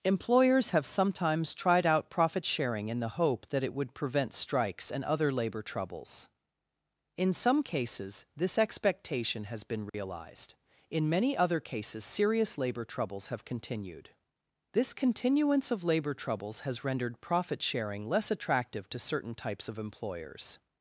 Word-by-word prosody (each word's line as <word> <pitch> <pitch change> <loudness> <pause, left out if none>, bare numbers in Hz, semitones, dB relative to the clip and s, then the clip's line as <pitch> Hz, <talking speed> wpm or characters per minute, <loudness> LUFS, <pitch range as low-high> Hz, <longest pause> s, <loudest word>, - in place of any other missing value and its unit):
Employers 250 +7 +5
have 155 -6 +3
sometimes 165 -5 +1
tried 180 -1 +4
out 155 -1 +4
profit 165 +2 +2
sharing 115 -10 0
in 120 +1 -2
the 115 +3 -4
hope 170 -1 +2
that 135 -2 0
it 130 - -1
would 135 -1 -4
prevent 140 -4 -1
strikes - - -1
and 135 - -4
other 155 0 +2
labor 115 -4 -2
troubles. - - -8 0.9
In 185 0 +3
some 255 - +4
cases 120 - -5
this 185 +7 -2
expectation 145 - +1
has 110 0 -9
been 110 -3 -5
realized; 95 -6 -9 0.4
in 155 -1 +1
many 235 +12 +3
other 175 -2 +3
cases 110 -4 -7
serious 210 - +1
labor 125 -3 -2
troubles 100 -3 -5
have 120 -2 -6
continued. 110 -7 -7 0.6
This 235 +5 +2
continuance 270 +2 +3
of 220 -7 -1
labor 160 -3 +2
troubles 110 -5 -5
has 130 -3 -4
rendered 125 -3 -2
profit 175 +1 -1
sharing 105 -4 -1
less 210 +4 +1
attractive 125 - -1
to 125 - -4
certain 115 0 -3
types 105 -3 -6
of 110 0 -8
employers. 105 -1 -8
140 Hz, 150 wpm, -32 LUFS, 115-185 Hz, 0.9 s, Employers